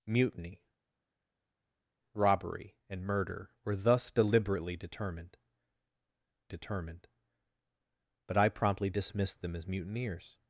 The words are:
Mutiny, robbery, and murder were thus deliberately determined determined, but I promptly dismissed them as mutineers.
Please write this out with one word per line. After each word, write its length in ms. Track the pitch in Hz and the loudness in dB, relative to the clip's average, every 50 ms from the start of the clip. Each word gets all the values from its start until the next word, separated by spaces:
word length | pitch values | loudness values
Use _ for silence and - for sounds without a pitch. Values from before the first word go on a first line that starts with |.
| _ | _
Mutiny, 560 | 107 110 123 127 110 - - 85 85 98 _ _ _ _ _ _ _ _ _ _ _ _ _ _ _ _ _ _ _ _ _ _ _ _ _ _ _ _ _ _ _ _ | 2 4 4 4 4 0 -6 -10 -10 -12 _ _ _ _ _ _ _ _ _ _ _ _ _ _ _ _ _ _ _ _ _ _ _ _ _ _ _ _ _ _ _ _
robbery, 640 | 104 101 101 98 90 95 87 85 - - - _ _ _ _ | 4 6 6 6 4 2 -8 -8 -10 -12 -16 _ _ _ _
and 160 | 98 92 92 | -8 -6 -2
murder 460 | 98 101 101 92 - - - 92 - _ _ | -2 0 0 0 -2 -6 -10 -12 -16 _ _
were 140 | _ 104 104 | _ -4 -4
thus 340 | 98 95 117 123 127 - - | 2 4 4 4 4 2 0
deliberately 680 | _ 117 110 104 107 117 104 104 98 87 82 90 87 | _ 4 4 6 6 4 4 2 -2 -2 -2 -6 -6
determined 640 | 85 - - - - 110 95 85 82 85 87 - _ _ _ _ _ _ _ _ _ _ _ _ _ _ _ _ _ _ _ _ _ _ | -8 -8 -12 -8 -6 -6 -6 -6 -8 -12 -14 -20 _ _ _ _ _ _ _ _ _ _ _ _ _ _ _ _ _ _ _ _ _ _
determined, 640 | _ 95 87 - - 107 95 82 80 85 85 - _ _ _ _ _ _ _ _ _ _ _ _ _ _ _ _ _ _ _ _ _ _ _ _ | _ -12 -12 -8 -6 -6 -4 -4 -6 -10 -14 -18 _ _ _ _ _ _ _ _ _ _ _ _ _ _ _ _ _ _ _ _ _ _ _ _
but 120 | - 92 101 | 0 4 4
I 100 | 104 107 | 4 4
promptly 400 | - - 113 101 98 - 101 98 | 2 0 0 0 0 0 -2 -2
dismissed 540 | 90 101 95 - - 101 98 - - _ | -2 -2 -4 -2 -2 -2 -2 -2 -4 _
them 120 | - 85 85 | -8 -6 -6
as 140 | 85 82 90 | -6 -6 -6
mutineers. 680 | 92 95 85 92 107 120 127 113 90 85 - - - _ _ | -6 -6 -6 -6 -6 -6 -6 -6 -8 -8 -12 -18 -20 _ _